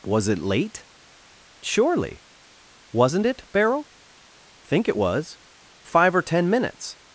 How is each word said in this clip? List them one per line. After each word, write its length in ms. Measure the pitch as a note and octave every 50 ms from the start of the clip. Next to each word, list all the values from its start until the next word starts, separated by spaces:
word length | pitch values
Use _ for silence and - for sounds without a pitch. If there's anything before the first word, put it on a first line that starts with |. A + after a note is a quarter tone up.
| -
"Was 240 | G2 G#2 A2 G2
it 120 | G#2 G#2 E2+
late?" 460 | D2 G2 F#2+ A#2 G3 G#3+ - - - - - - - - - - - - - - - - - -
"Surely. 600 | - - - G3+ A#3+ E4 F4+ - F2+ - - - - - - - - - - - - - - - - -
Wasn't 340 | - A2+ B2 C3 D#3 F#3+ G#3+
it, 180 | B3 C4 - - -
Beryl?" 420 | - G3 G#3+ A3+ B3+ D4 D4 - - - - - - - - - - - - - - -
"think 260 | - - C3+ F3+ A#3 -
it 80 | -
was. 440 | G#2+ G2+ F2 F#2 C3 D#3+ - - - - - - - - - - - -
Five 280 | - - E3+ F3 F#3 F3
or 80 | F#3
ten 280 | - - D#3+ F3 F3 F3
minutes." 480 | G#3+ B3+ A3+ - - - - - - - - -